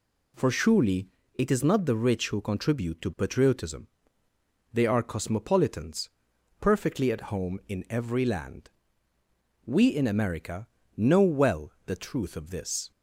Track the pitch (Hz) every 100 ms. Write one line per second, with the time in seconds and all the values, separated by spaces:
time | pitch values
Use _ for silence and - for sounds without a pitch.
0 | _ _ _ - 131 - 226 220 110 92
1 | 101 _ _ - 131 131 143 214 156 110
2 | 123 113 - 104 - 104 - 147 85 80
3 | 95 - 98 - 135 123 82 65 - _
4 | _ _ _ _ _ _ _ 117 117 120
5 | - 110 - 110 - 190 143 - 80 -
6 | - _ _ _ _ _ 196 208 160 -
7 | 131 113 - 101 90 95 - 95 - 117
8 | 120 123 127 92 67 - _ _ _ _
9 | _ _ _ _ _ _ - 147 254 151
10 | 127 104 104 82 - 87 120 _ _ -
11 | 113 180 190 139 135 80 76 _ - 92
12 | - 135 90 87 78 87 - - - _